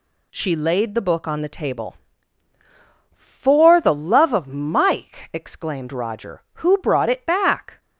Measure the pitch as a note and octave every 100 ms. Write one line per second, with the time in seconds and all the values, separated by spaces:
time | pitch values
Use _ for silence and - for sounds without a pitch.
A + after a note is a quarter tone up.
0 | _ _ _ - F#3+ D#3+ D#3 F3+ A3 G#3+
1 | F#3 E3 E3 D3+ D3+ - D3 A#2 G#2 _
2 | _ _ _ _ _ _ _ _ _ _
3 | _ _ - - C4+ D4 E4 F4 F#3 D3
4 | D#3 B3+ D#4 A3+ C3+ C#3 D3 G#3 F#4 D3+
5 | - - - E3 - - D#3+ C#3 B2+ C3
6 | A#2 A2+ F2+ D#2 _ - E4+ F#4+ B3 D3+
7 | E3+ B3+ - F#4 F#4 E3 - - _